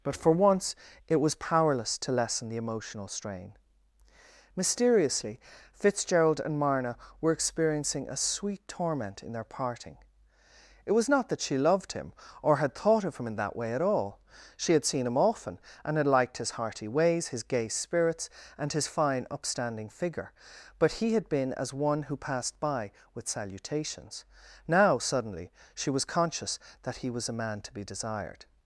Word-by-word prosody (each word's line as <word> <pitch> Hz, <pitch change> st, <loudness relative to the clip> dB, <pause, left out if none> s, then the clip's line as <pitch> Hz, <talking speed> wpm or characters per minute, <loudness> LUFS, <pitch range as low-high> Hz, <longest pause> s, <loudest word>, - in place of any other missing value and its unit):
But 140 Hz, -, -3 dB
for 160 Hz, -, +5 dB
once 195 Hz, +2 st, +5 dB, 0.3 s
it 160 Hz, -, +4 dB
was 155 Hz, 0 st, +3 dB
powerless 150 Hz, -9 st, +2 dB
to -, -, -3 dB
lessen 120 Hz, -2 st, 0 dB
the 115 Hz, -, -6 dB
emotional 110 Hz, -3 st, -7 dB
strain. 100 Hz, 0 st, -8 dB, 1.0 s
Mysteriously, 185 Hz, -, +3 dB, 0.3 s
Fitzgerald 170 Hz, -6 st, +3 dB
and 150 Hz, +2 st, -3 dB
Marna 130 Hz, -5 st, +1 dB, 0.2 s
were 160 Hz, +1 st, +4 dB
experiencing 150 Hz, -3 st, 0 dB
a -, -, -8 dB
sweet 200 Hz, +5 st, -1 dB
torment 145 Hz, -, -4 dB
in -, -, -12 dB
their 115 Hz, -1 st, -7 dB
parting. 125 Hz, -3 st, -7 dB, 0.9 s
It -, -, -3 dB
was 230 Hz, +1 st, +4 dB
not 280 Hz, -4 st, +4 dB
that 155 Hz, -, -3 dB
she 140 Hz, -, 0 dB
loved 185 Hz, +7 st, +3 dB
him -, -, -9 dB, 0.3 s
or 150 Hz, -1 st, +5 dB
had 145 Hz, -4 st, 0 dB
thought 220 Hz, +1 st, +4 dB
of 165 Hz, -7 st, -4 dB
him 120 Hz, -, -6 dB
in 110 Hz, -, -6 dB
that 105 Hz, -1 st, -3 dB
way 115 Hz, 0 st, -4 dB
at 130 Hz, -, 0 dB
all. 185 Hz, -, 0 dB, 0.4 s
She 175 Hz, -, +3 dB
had 155 Hz, -, +5 dB
seen 135 Hz, -4 st, +1 dB
him 120 Hz, 0 st, -2 dB
often 220 Hz, +10 st, +2 dB, 0.3 s
and 155 Hz, -, -1 dB
had 150 Hz, -2 st, +3 dB
liked 130 Hz, -3 st, +4 dB
his 120 Hz, -, -3 dB
hearty 110 Hz, -2 st, -6 dB
ways, 165 Hz, +7 st, +3 dB
his 120 Hz, -5 st, -6 dB
gay 115 Hz, -2 st, -1 dB
spirits, 165 Hz, -, 0 dB, 0.3 s
and 150 Hz, +2 st, -3 dB
his 150 Hz, -3 st, +1 dB
fine 140 Hz, -6 st, 0 dB
upstanding 120 Hz, -6 st, -4 dB
figure, 175 Hz, -, -6 dB, 0.5 s
but 160 Hz, -2 st, +5 dB
he 225 Hz, 0 st, 0 dB
had 220 Hz, -, +1 dB
been 135 Hz, -4 st, 0 dB
as 135 Hz, +1 st, -5 dB
one 150 Hz, +2 st, 0 dB
who 145 Hz, 0 st, -6 dB
passed 130 Hz, -3 st, -4 dB
by 135 Hz, -10 st, -2 dB, 0.2 s
with -, -, -8 dB
salutations. 105 Hz, +10 st, -6 dB, 0.4 s
Now, 190 Hz, +4 st, +7 dB
suddenly, 110 Hz, -, -3 dB, 0.2 s
she -, -, -1 dB
was 135 Hz, -1 st, +2 dB
conscious 170 Hz, -2 st, -1 dB, 0.2 s
that -, -, -7 dB
he 130 Hz, -, -5 dB
was 120 Hz, 0 st, -3 dB
a 115 Hz, -1 st, -4 dB
man 105 Hz, -2 st, -5 dB
to 105 Hz, -, -12 dB
be 100 Hz, -, -10 dB
desired. 100 Hz, -1 st, -7 dB
140 Hz, 175 wpm, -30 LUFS, 115-165 Hz, 1.0 s, Now